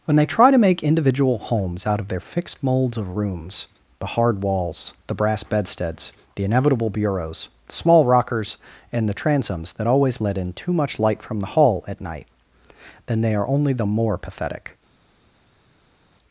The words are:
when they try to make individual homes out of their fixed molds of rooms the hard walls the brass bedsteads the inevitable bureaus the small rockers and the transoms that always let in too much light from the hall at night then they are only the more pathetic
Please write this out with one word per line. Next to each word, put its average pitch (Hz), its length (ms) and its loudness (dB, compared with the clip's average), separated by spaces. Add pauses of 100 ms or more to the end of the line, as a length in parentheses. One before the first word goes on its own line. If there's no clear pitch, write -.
when 147 100 2
they 151 100 6
try 240 240 6
to 277 80 6
make 190 240 4
individual 135 560 2
homes 95 480 -2
out 104 140 2
of 98 80 -6
their 98 120 -4
fixed - 440 -6
molds 131 340 0
of 95 200 -6
rooms 92 500 -6 (320)
the - 180 -6
hard 117 240 2
walls 92 520 -4 (120)
the - 80 -6
brass 107 300 0
bedsteads 92 680 -4 (220)
the 98 100 -4
inevitable 117 460 2
bureaus 98 600 -4 (180)
the - 80 -8
small 165 280 6
rockers 123 540 2 (340)
and 117 160 0
the 101 60 0
transoms 101 600 -2
that 107 120 -4
always 131 340 2
let 101 200 0
in 90 140 -4
too - 200 -6
much 156 240 -2
light 107 240 2
from 110 180 -8
the 98 140 -8
hall 117 340 2
at 98 140 -10
night 82 240 -10 (800)
then 113 160 -2
they 110 140 2
are 101 120 0
only 143 260 0
the 120 120 -2
more 104 320 0
pathetic - 580 -10 (1600)